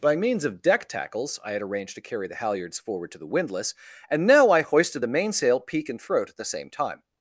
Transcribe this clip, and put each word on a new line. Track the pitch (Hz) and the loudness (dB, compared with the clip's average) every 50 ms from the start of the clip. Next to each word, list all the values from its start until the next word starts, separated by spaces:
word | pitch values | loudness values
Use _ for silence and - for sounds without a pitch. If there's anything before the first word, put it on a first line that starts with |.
By | - 147 151 | 2 2 2
means | 165 208 247 254 208 143 | 2 0 0 0 0 -2
of | 135 95 87 - | -4 -4 0 2
deck | 165 196 240 - - | 2 2 2 0 -8
tackles | - 85 71 - - 107 131 147 - - - | -8 -8 -8 -6 -6 -6 -6 -6 -8 -10 -8
I | 107 | -6
had | 104 104 | -4 -4
arranged | 104 95 101 101 98 98 - | -4 -4 -4 -6 -6 -8 -14
to | 113 | -16
carry | - - 123 107 95 | -12 -8 -6 -6 -6
the | 87 90 | -8 -8
halyards | - 120 107 104 95 87 85 - - | -4 -4 -2 -2 -2 -4 -8 -10 -10
forward | _ - 104 90 85 82 | _ -6 -6 -6 -6 -10
to | - 80 | -12 -16
the | 78 | -10
windlass; | 78 117 170 180 123 92 90 107 - - - - - - - - _ | -2 -2 -2 -2 -2 -6 -4 -4 -6 -8 -8 -20 -20 -20 -20 -6 _
and | 151 151 170 | -2 0 6
now | 226 277 294 269 220 | 6 8 8 8 8
I | 180 160 | 6 4
hoisted | 147 - - 151 170 - - 143 | 4 4 4 4 4 2 0 -4
the | 120 | -4
mainsail, | 117 127 160 196 214 202 - 147 123 123 131 | -2 0 -2 -2 0 -2 2 4 4 2 2
peak | - - - 156 151 - | 0 -4 -6 -6 -4 -4
and | 120 113 | -10 -10
throat, | - - 190 127 101 - | -6 -2 0 0 0 -2
at | _ | _
the | - 107 | -12 -10
same | - - 80 69 - | -8 -8 -8 -10 -12
time. | - - 143 110 78 - _ _ _ _ | -6 -6 -6 -6 -6 -12 _ _ _ _